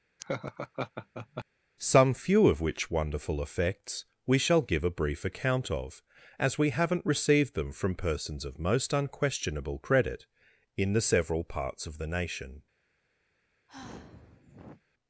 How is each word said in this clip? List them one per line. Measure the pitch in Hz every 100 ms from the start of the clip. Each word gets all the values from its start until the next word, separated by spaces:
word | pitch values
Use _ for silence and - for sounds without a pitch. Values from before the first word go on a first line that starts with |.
| _ _ - 135 131 - 143 - 127 - - 123 - - - _ _ _
Some | - 139 131
few | 120 - 208 170
of | 76
which | 80 - -
wonderful | 82 76 76 - 76
Effects | 71 - 87 - - - - _ -
we | 135
shall | - 170
give | 123 80
a | 87
brief | 85 76 73
Account | 95 - 131 127 127
of, | 69 65 - _ _ - -
as | 135 -
we | 151
haven't | 120 170 175
received | - 143 - 147 143
them | - 69
from | - 98
Persons | 90 87 76 - 73
of | 69 67
most | 82 127 -
unquestionable | 143 143 - 143 - - 73 69 69
Credit | - 131 104 60 - _ _ _ _ -
in | 98
the | 107
several | - 95 82 82
Parts | 82 - 67 -
of | 85 73
the | 78
Nation. | 90 87 - 67 69 _ _ _ _ _ _ _ _ _ _ _ 269 247 226 - - - - - - - - _ _